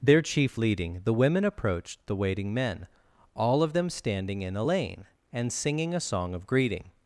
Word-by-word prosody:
"Their 145 +5 +9
chief 145 -6 +1
leading, 95 -6 -1
the 115 - +2
women 140 - +4
approached 100 - -2
the 105 - -2
waiting 100 +1 -2
men, 125 -7 -2 0.5
all 125 +8 +3
of 160 -1 +1
them 175 0 +1
standing 100 - -3
in 95 0 -5
a 105 - -2
lane, 165 - -1 0.3
and 120 0 -2
singing 160 +3 -1
a 175 - 0
song 90 - -2
of 90 +2 -9
greeting. 110 -9 +1
115 Hz, 185 wpm, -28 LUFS, 95-150 Hz, 0.5 s, Their